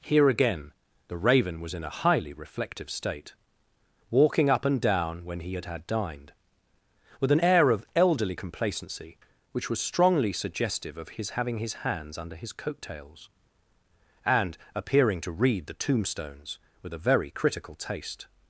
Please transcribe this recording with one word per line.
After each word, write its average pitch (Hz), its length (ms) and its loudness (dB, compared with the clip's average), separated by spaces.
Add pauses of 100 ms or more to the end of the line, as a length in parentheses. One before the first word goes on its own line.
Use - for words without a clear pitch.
Here 147 280 6
again, 107 420 0 (360)
the 87 100 -6
raven 87 440 2
was 82 140 -6
in 85 80 -6
a 76 120 -8
highly 113 380 0
reflective 78 560 -10
state; - 440 -6 (760)
walking 143 400 4
up 127 160 2
and 139 160 2
down 87 440 0
when 87 160 -6
he 90 120 -6
had 90 120 -6
had 82 200 -8
dined, 78 480 -4 (880)
with 131 120 0
an 151 100 4
air 170 340 6
of 107 140 0 (100)
elderly 135 400 2
complacency 85 840 -6 (360)
which - 160 -4
was 113 100 -2
strongly 165 540 4
suggestive 87 640 -4
of 80 120 -10
his - 220 -8
having 120 280 -4
his 110 140 -6
hands 80 440 -6
under 85 180 -10
his 107 160 -12
coat - 300 -8
tails; 76 480 -14 (960)
and 104 320 2 (180)
appearing 104 460 2
to 87 100 -6
read 95 340 2
the - 140 -12
tombstones 78 800 -4 (220)
with 85 100 -8
a 80 80 -8
very 92 300 2
critical - 440 -4
taste. - 540 -10 (220)